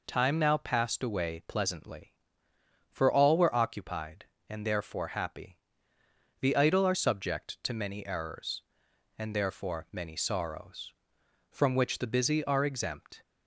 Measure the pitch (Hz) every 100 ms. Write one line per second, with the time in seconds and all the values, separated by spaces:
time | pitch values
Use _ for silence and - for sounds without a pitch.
0 | - 127 131 160 151 151 - 120 117 -
1 | 123 101 85 82 - 110 98 85 78 78
2 | - _ _ _ _ _ _ _ _ -
3 | 135 143 143 165 175 120 113 - - 85
4 | 78 82 - _ _ 107 107 107 - 98
5 | 82 110 90 - - _ _ _ _ _
6 | _ _ _ _ 131 139 151 190 190 185
7 | 131 101 92 78 - - - 117 101 104
8 | - 87 80 - - - _ _ _ _
9 | _ - 110 104 98 - 95 82 - 95
10 | 85 80 - 101 85 78 95 - - _
11 | _ _ _ _ _ - 139 131 127 -
12 | 117 127 120 156 143 139 143 131 87 73
13 | _ - _ _